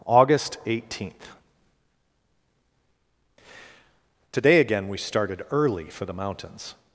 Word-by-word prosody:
August 130 +6 +5
eighteenth. 115 +1 -7 3.0
Today 165 -1 +6
again 110 -7 0
we 100 - -7
started 100 -3 -4
early 140 - -1
for 100 - -10
the 95 - -10
mountains. 95 0 -10
110 Hz, 85 wpm, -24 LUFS, 95-130 Hz, 3.0 s, Today